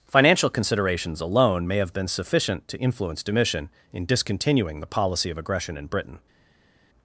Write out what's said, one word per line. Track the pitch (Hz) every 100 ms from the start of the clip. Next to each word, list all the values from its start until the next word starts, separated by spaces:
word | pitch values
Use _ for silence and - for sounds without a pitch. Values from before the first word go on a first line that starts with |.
| _
Financial | 139 143 180 143
considerations | - 101 107 95 87 87 78
alone | 82 110 123 90 87
may | 101
have | 92
been | 98 92
sufficient | - 90 165 - 95 -
to | -
influence | 127 127 92 78
Domitian | - 110 113 85 73 _ _
in | -
discontinuing | 87 123 - 98 143 139 87 76
the | 80
policy | 113 98 87 92
of | 80
aggression | 80 92 - 76
in | 71
Britain. | 98 71 - _ _ _ _ _ _ _ _